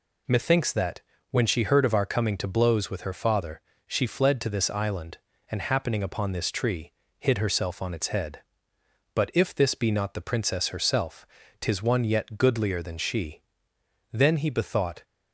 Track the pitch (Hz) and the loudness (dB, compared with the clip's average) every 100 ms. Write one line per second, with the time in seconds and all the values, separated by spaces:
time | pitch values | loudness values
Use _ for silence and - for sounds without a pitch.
0 | _ _ - 123 - 170 - 110 90 - | _ _ 0 0 4 4 4 0 -2 -4
1 | _ _ _ 123 113 - 104 143 131 107 | _ _ _ 0 2 2 4 4 4 2
2 | 101 - 113 101 98 113 117 110 - 95 | 0 0 0 -2 -2 2 4 4 0 -6
3 | - 90 113 107 82 78 _ _ _ - | -8 -2 0 0 -2 -12 _ _ _ -4
4 | 123 - 135 131 110 101 - 104 107 95 | -4 2 2 2 -2 -2 -2 -2 -2 -4
5 | 82 - _ _ _ 107 - 135 - 107 | -8 -14 _ _ _ -6 -2 -2 0 -2
6 | 98 - 101 90 - - 123 87 78 _ | -2 -2 -2 -2 -4 -2 -2 -2 -8 _
7 | _ _ - 107 104 - 92 - 92 85 | _ _ 0 2 0 -2 -4 -4 -6 -6
8 | - 104 78 - _ _ _ _ _ _ | -4 -4 -4 -10 _ _ _ _ _ _
9 | _ - 101 170 185 - 135 - 113 104 | _ -2 0 2 0 2 0 2 0 0
10 | 101 - - 117 104 92 - 87 - 127 | -2 -6 -4 -2 -2 -4 -4 -2 0 0
11 | 82 - - - - _ - 95 110 123 | -2 -10 -20 -20 -20 _ -2 0 2 2
12 | 113 110 - 104 131 110 107 87 85 82 | 2 0 -2 2 2 4 -2 -2 -6 -6
13 | - 113 78 - _ _ _ _ _ _ | -4 -2 -4 -10 _ _ _ _ _ _
14 | _ 110 143 165 151 120 - 110 90 82 | _ 2 4 4 0 -2 -2 -2 -2 -6
15 | _ _ _ | _ _ _